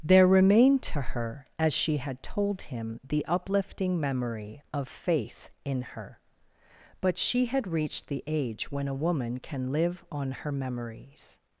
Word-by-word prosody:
There 185 +3 +9
remained 205 +9 +7
to 145 - -3
her, 120 +2 -6
as 160 -2 +3
she 155 +2 +3
had 135 -2 -7
told 205 -2 -2
him, 115 -3 -7
the 150 +1 0
uplifting 185 0 0
memory 120 -4 -4
of 140 -3 -3
faith 140 - -3
in 135 -2 -2
her; - - -12 0.8
but 185 -1 +1
she 250 0 +4
had 255 -2 -1
reached 160 -3 -1
the 140 -2 -4
age 145 -8 -2
when 140 0 -3
a 135 - -3
woman 135 -5 -1
can 130 -1 -5
live 170 +4 0
on 140 -3 -3
her 150 +2 -6
memories. 130 -1 -7
145 Hz, 155 wpm, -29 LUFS, 130-180 Hz, 0.8 s, There